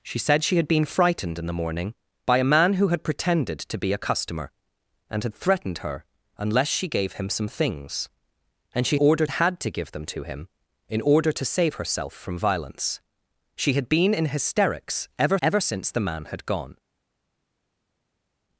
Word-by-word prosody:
She 120 - -5
said 150 +6 +4
she 180 - +3
had 165 -3 +2
been 155 -1 +4
frightened 160 - +1
in 85 - -6
the 85 0 -4
morning 85 +5 -3 0.3
by 125 0 +5
a 130 +3 +3
man 170 +5 +7
who 195 0 +3
had 175 -2 0
pretended 155 - 0
to - - -6
be - - -1
a - - -2
customer, - - -3 0.6
and 105 0 -3
had 115 -3 -4
threatened 175 - 0
her 70 -2 -7 0.3
unless 110 +7 +2
she 185 - 0
gave 100 - -1
him 95 -1 -6
some 105 0 -1
things, 70 -8 -3 0.6
and 125 0 +1
she 145 - +3
order 150 +2 +5
had 175 +5 +2
to 110 - -2
give - - -6
them 75 - -9
to - - -6
him 75 +7 -10 0.4
in 110 0 -1
order 155 +3 +4
to 135 - -4
save 165 +1 +1
herself - - -3
from 90 -1 -8
violence; - - -1 0.6
she 140 - +2
had 135 -2 -1
been 180 +7 +4
in 160 -1 +1
hysterics 145 -1 0
ever 195 +1 +3
ever 210 - +3
since 95 - -1
the 120 - -1
man 80 -5 -4
had - - -10
gone. - - -4
135 Hz, 185 wpm, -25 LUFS, 95-160 Hz, 0.6 s, man